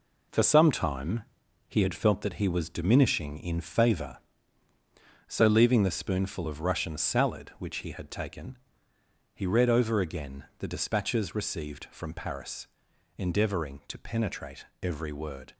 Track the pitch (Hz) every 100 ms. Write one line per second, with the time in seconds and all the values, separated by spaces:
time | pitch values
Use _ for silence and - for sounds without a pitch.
0 | _ _ _ - - 151 160 - 80 67
1 | 71 113 - _ _ _ _ 110 92 -
2 | 107 101 - - 101 87 80 - 85 127
3 | 131 82 76 73 87 85 - - 120 90
4 | 69 - _ _ _ _ _ _ _ _
5 | _ _ _ - 110 107 117 120 98 -
6 | - 95 95 - 78 73 85 90 90 78
7 | - 120 135 73 - - 87 - 85 73
8 | 73 - 76 - 80 127 _ _ _ _
9 | _ _ _ _ 92 110 123 120 113 110
10 | 85 82 71 69 - _ 90 87 - 104
11 | - 117 95 107 - 90 76 71 - -
12 | 82 80 87 69 - - - _ _ _
13 | _ - 90 92 107 95 76 69 - -
14 | - 117 107 - 69 69 - _ 90 76
15 | 78 73 76 67 65